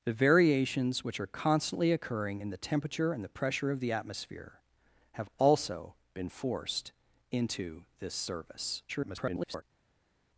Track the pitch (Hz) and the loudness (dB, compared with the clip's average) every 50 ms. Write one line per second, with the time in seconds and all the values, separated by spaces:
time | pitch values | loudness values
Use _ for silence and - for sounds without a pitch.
0 | _ 120 110 110 135 139 160 180 175 160 143 135 131 - - 143 127 123 127 - | _ -2 2 4 6 8 8 8 8 8 6 4 2 0 0 0 0 0 0 -2
1 | - 123 - - 101 - - - - 156 151 156 - - - 175 170 165 170 156 | -4 -6 -6 -6 -8 -6 -8 -2 2 4 4 4 2 -2 0 2 2 2 2 2
2 | - - 120 107 104 101 101 101 101 104 98 - - - 151 147 143 147 - - | 0 -4 -2 -2 -2 -2 -2 -4 -4 -6 -8 -8 -4 -2 -2 -2 -2 -2 -4 -2
3 | 160 165 165 120 98 - _ - 139 131 139 - 143 139 143 131 127 120 110 107 | -2 -2 -2 -4 -6 -8 _ -4 -4 -2 -2 -2 -2 -2 -2 -2 -2 -2 -2 -2
4 | 123 - 101 - - _ 90 85 85 - - _ _ _ _ _ _ _ _ _ | -4 -6 -10 -10 -10 _ -14 -14 -14 -16 -20 _ _ _ _ _ _ _ _ _
5 | _ _ - - 107 - _ - 131 143 151 143 - - 92 82 82 85 - _ | _ _ -10 -10 -10 -10 _ 4 6 6 6 6 2 -6 -8 -8 -8 -14 -18 _
6 | _ _ _ 92 90 87 - - - 131 110 80 - - - - - - _ _ | _ _ _ -6 -6 -6 -6 -4 -2 -2 -2 -2 -4 -6 -8 -8 -10 -12 _ _
7 | _ _ _ _ _ _ - 123 120 113 - - 95 85 78 82 87 _ _ _ | _ _ _ _ _ _ -2 0 0 0 -2 -4 -6 -6 -8 -12 -16 _ _ _
8 | 98 87 - - - - 92 82 78 _ - - - - - - _ - - 143 | -10 -8 -6 -6 -6 -6 -6 -6 -8 _ -12 -10 -8 -8 -8 -8 _ -8 -6 -6
9 | 143 - 92 - - 98 90 85 170 - - 82 - _ _ _ _ _ _ _ | -6 -6 -6 -4 -4 -2 -2 -2 -4 -6 -6 -12 -12 _ _ _ _ _ _ _
10 | _ _ _ _ _ _ _ | _ _ _ _ _ _ _